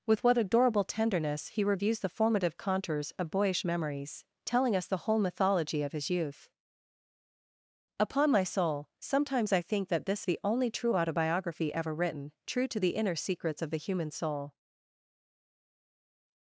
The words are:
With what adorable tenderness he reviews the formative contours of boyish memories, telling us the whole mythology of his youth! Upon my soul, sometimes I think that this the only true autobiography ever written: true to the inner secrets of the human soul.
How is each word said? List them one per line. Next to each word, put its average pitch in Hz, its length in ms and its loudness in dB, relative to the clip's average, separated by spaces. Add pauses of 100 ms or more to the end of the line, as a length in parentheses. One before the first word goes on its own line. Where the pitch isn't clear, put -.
With 220 160 4
what 240 140 6
adorable 226 460 4
tenderness 170 640 0
he 208 140 0
reviews 202 360 2
the 185 100 -2
formative 214 480 2
contours 175 640 -2
of 165 100 -2
boyish 190 340 0
memories, 151 640 -4 (200)
telling 247 300 2
us 185 120 0
the - 180 -4
whole 220 140 2
mythology 185 640 0
of 139 80 -4
his 151 180 -6
youth! 165 400 -4 (1500)
Upon 285 320 2
my 208 120 4
soul, 160 440 -2 (120)
sometimes 269 540 0
I 180 80 2
think 196 280 -2
that - 180 0
this 202 180 -4
the 170 200 -2
only 240 260 0
true 233 260 0
autobiography 165 760 0
ever 160 200 -2
written: 147 400 -4 (120)
true 254 220 -2
to 226 120 -4
the 180 160 0
inner 202 200 0
secrets - 460 -4
of 156 80 -4
the 156 120 -2
human 175 280 -2
soul. 147 420 -4 (1900)